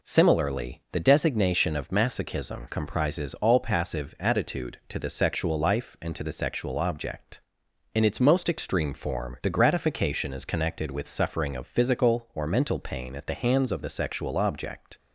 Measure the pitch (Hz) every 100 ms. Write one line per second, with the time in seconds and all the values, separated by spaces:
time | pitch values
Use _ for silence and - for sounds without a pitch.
0 | - - 175 92 71 67 60 - _ 85
1 | 87 147 160 117 92 90 85 76 71 95
2 | 123 - 85 76 67 58 57 - 73 -
3 | 76 71 71 - 110 123 - 92 85 80
4 | 71 - 98 113 85 69 62 - _ 80
5 | 71 - 87 - 87 78 82 110 - -
6 | - - 78 - 69 - 69 67 87 76
7 | 60 - _ - _ _ _ _ _ 110
8 | 110 - 127 170 - 160 - 90 76 67
9 | 73 62 62 64 98 87 123 165 156 -
10 | 78 69 139 131 - 82 80 - 76 69
11 | - - 90 - 73 65 - - 123 123
12 | 120 117 - 78 76 101 143 78 - 67
13 | 64 69 - - 120 131 127 85 76 -
14 | 76 - 71 78 104 73 - 58 _ -
15 | _